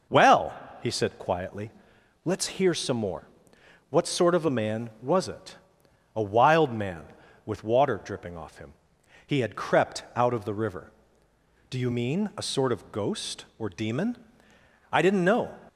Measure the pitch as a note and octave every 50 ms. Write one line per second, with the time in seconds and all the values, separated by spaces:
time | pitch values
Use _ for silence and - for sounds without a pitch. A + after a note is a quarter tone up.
0 | _ _ A2+ C#3+ G3 C4+ B3 - E2 C#2+ - - - - - - - B2 - -
1 | A#2 G2 - - - - F#2 F2+ F#2 - - G2+ G#2 G#2+ - - - _ _ _
2 | _ _ _ _ _ D3+ F#3 F3+ - - - - F#3 F3+ D#3+ - - - C3 A#2
3 | G#2+ F#2+ E2 C#2 - - _ _ _ _ _ _ _ - - _ _ _ C3 D#3+
4 | - - - - F3+ F3 F3 F3 D3+ E3 C3 A2+ G#2+ G#2+ A2 A2 A#2+ A2+ - -
5 | B2 C3 F3 F#3+ - A2 D#2+ - - - - - _ _ _ _ _ _ _ _
6 | _ _ _ A2 G#2+ G2 G2+ A#2 B2 D3 D#3+ E3 D#3 C3 A#2 A2 G2+ F#2+ F2 D#2+
7 | - - - - - - - _ _ A2 G#2 - - A2 A#2 B2+ C#3+ C#3+ A2+ F2+
8 | - - G2+ F2+ - F2 F2 E2 D#2 - - - - C#2 C#2+ _ _ _ _ _
9 | _ _ _ - _ _ D3 C#3 A#2 G#2 - - - - - D#3+ B2+ - - -
10 | - - - A#2+ B2 B2 A#2+ A2+ G2+ A2+ G2+ G2+ A2+ G#2 F2+ D#2+ C2 - _ _
11 | _ _ _ _ _ _ _ _ _ _ _ _ _ _ - B2+ B2 B2 A#2+ A#2+
12 | A#2+ A#2+ D3 G3 G#3+ F#3 - - G#2 - - C#3 C3 C3 A#2 F2+ - - - A2
13 | G2+ C3 G#3+ - - - - - - _ _ _ A2+ G2+ - - A2 G#2+ A2+ C#3
14 | G3 A#3+ A#3+ - - _ _ _ _ _ _ _ _ _ _ _ _ _ - C#3+
15 | D#3+ F#3 G#3 F#3+ E3+ F3+ A3 A#3+ C3+ - - - - - _